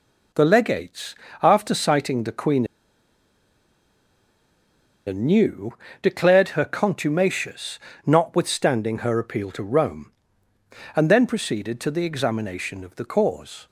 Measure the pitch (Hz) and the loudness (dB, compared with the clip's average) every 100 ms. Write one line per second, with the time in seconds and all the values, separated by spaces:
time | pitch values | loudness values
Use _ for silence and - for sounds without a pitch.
0 | _ _ _ - 151 220 226 98 87 - | _ _ _ 0 4 4 2 -4 -8 -16
1 | - - - - 156 208 - 208 - 147 | -18 -18 -20 2 4 4 2 -2 2 0
2 | 139 127 113 - 156 139 113 _ _ _ | 0 -4 -4 -4 0 0 0 _ _ _
3 | _ _ _ _ _ _ _ _ _ _ | _ _ _ _ _ _ _ _ _ _
4 | _ _ _ _ _ _ _ _ _ _ | _ _ _ _ _ _ _ _ _ _
5 | - 98 127 214 165 - 104 - - - | -10 -4 2 4 2 -2 -12 -14 -20 -4
6 | - - 175 185 190 160 139 - 208 - | -4 2 6 6 4 -2 -4 -2 -2 0
7 | 151 156 190 - - - - - - - | -2 0 0 -2 -10 -10 -16 -16 -20 -6
8 | - 160 170 180 165 - 165 120 110 110 | 4 4 4 -2 -2 0 0 0 -2 -4
9 | 120 117 113 117 98 - 101 143 127 76 | -2 -2 -4 -6 -6 -10 -2 0 0 -6
10 | 73 _ _ _ _ _ _ - - - | -18 _ _ _ _ _ _ -20 -6 -2
11 | 156 220 240 220 - 107 101 117 151 151 | 4 4 2 -2 -4 -6 -6 -6 -4 -4
12 | 175 147 123 110 104 92 - 95 92 - | -6 -2 -2 -2 -6 -8 -10 -12 -16 -12
13 | - 208 208 78 78 - - | -4 0 0 -4 -16 -20 -20